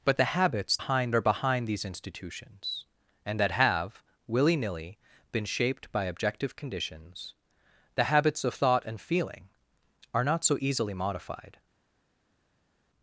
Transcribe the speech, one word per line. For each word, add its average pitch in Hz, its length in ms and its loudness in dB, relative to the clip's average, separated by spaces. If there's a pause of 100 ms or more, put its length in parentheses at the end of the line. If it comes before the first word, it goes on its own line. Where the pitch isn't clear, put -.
But 135 140 4
the 131 160 2
habits 151 440 2
behind 127 380 0
are 113 160 4
behind 127 360 0
these 107 180 -2
institutions - 1000 -10 (400)
and 104 140 -2
that 98 140 2
have, 98 500 2 (240)
willy 143 300 4
nilly, 95 420 -4 (320)
been 110 140 -2
shaped - 480 -4
by 101 120 0
objective 104 520 -4
conditions, 85 800 -10 (600)
the 123 100 2
habits 147 400 2
of 123 100 0
thought 127 320 2
and 113 160 -8
feeling, 147 480 -4 (640)
are 120 120 2
not 156 200 0
so 147 160 4
easily 120 340 0
modified. 92 680 -6 (1400)